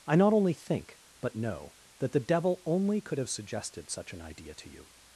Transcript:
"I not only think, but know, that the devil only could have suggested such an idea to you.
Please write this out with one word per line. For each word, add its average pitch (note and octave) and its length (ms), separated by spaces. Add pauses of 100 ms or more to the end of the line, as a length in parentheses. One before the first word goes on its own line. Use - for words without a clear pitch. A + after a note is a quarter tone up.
"I D3 80
not G3 180
only G3 200
think, - 460 (220)
but B2 140
know, G2 380 (260)
that C3 120
the D3+ 80
devil E3+ 460
only G3 360
could - 180
have B2+ 100
suggested - 600
such - 240
an F2+ 80
idea D#2 340
to - 140
you. - 200 (260)